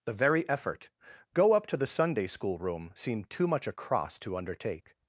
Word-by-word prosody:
The 115 - -3
very 140 +8 +4
effort 140 0 -3 0.5
go 200 +5 +8
up 210 0 +4
to - - -1
the 135 - +1
Sunday 160 - +2
school 95 0 -3
room 85 -1 -6
seemed 110 -4 -4
too 180 - +1
much 155 -4 0
a - - -4
cross - - -2
to 90 - -5
undertake. 90 - -7
135 Hz, 200 wpm, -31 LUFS, -, 0.5 s, go